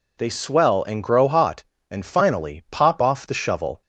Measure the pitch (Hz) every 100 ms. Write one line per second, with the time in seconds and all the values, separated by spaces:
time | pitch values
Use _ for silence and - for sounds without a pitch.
0 | _ _ 120 - - 143 151 95 - 107
1 | 101 120 139 165 120 - _ _ _ 101
2 | 95 - 196 101 78 78 _ - 151 160
3 | 123 139 - - - 87 80 -